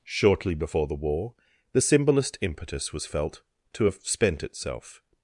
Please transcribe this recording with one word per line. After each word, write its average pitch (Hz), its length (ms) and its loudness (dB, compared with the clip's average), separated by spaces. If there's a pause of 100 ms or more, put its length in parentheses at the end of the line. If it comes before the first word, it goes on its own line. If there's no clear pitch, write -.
Shortly 98 520 2
before 78 320 -2
the 76 80 -4
war 76 400 -4 (380)
the 131 80 4
symbolist 139 600 2
impetus 78 540 -6
was 78 140 -8
felt 78 340 -6 (320)
to 110 120 0
have 101 220 0
spent 85 380 0
itself. - 580 -10 (220)